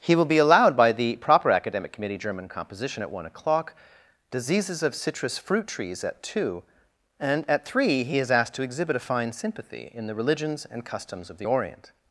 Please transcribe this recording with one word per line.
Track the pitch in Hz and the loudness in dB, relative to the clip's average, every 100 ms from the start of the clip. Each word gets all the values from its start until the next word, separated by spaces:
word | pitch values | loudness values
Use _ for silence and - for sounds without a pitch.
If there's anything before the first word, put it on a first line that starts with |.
He | - | 4
will | 170 | 4
be | 151 156 | 6 6
allowed | 151 175 233 | 8 8 8
by | 131 117 | 8 6
the | 113 120 110 | 6 0 -2
proper | - 156 135 | 4 4 6
academic | 92 92 98 78 | 2 0 -6 -8
committee | - 104 98 | -8 -6 -6
German | 107 92 92 | -6 -8 -10
Composition | 90 82 98 131 120 | -10 -10 -8 -8 -6
at | 92 | -8
one | 92 82 | -8 -12
o'clock, | - 160 156 160 - - - _ _ _ | -8 0 0 -2 -18 -20 -20 _ _ _
diseases | 127 120 196 190 165 | -6 0 0 0 -2
of | 156 - | -4 -2
citrus | - - 127 - | -6 -4 -6 -6
fruit | - 208 214 | -2 -2 -2
trees | - 95 90 95 | -8 -8 -6 -6
at | - | -8
two, | - 220 139 87 _ _ _ _ _ _ | -8 -4 -4 -6 _ _ _ _ _ _
and | 139 147 156 | -2 -2 0
at | 147 - | -2 0
three | 254 262 135 123 | 0 2 0 0
he | 139 | -2
is | 127 | 2
asked | 120 117 | 2 2
to | - | -4
exhibit | 131 127 170 127 | -6 -4 -2 -2
a | - | -2
fine | 123 117 | -2 -2
sympathy | - 220 220 - 117 - | -4 -8 -8 -14 -14 -14
in | 117 110 | -10 -8
the | 107 | -2
Religions | 123 151 151 151 - | 0 0 -2 -6 -8
and | 117 120 | -12 -8
Customs | 107 - 95 87 | -10 -8 -12 -12
of | 85 | -8
the | |
Orient. | 104 131 92 - - _ _ | -2 0 -2 -10 -20 _ _